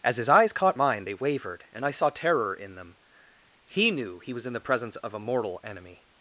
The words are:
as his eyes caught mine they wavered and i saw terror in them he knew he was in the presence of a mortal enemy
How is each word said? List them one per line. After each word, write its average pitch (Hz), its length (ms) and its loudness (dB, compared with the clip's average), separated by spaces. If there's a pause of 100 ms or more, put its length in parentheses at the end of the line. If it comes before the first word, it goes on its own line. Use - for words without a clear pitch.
as 120 140 2
his 120 120 0
eyes 214 240 8
caught 190 260 2
mine 127 280 2
they 98 120 -6
wavered 127 580 -4
and 120 120 -8
i 143 60 0
saw 143 200 2
terror 131 420 0
in 98 220 -12
them 90 240 -18 (640)
he 220 260 2
knew 107 280 -4
he 131 140 -10
was 120 140 -8
in 123 60 -6
the 117 80 -4
presence 120 360 0
of 107 180 -8
a 107 40 -6
mortal 107 440 -2
enemy 90 440 -14 (140)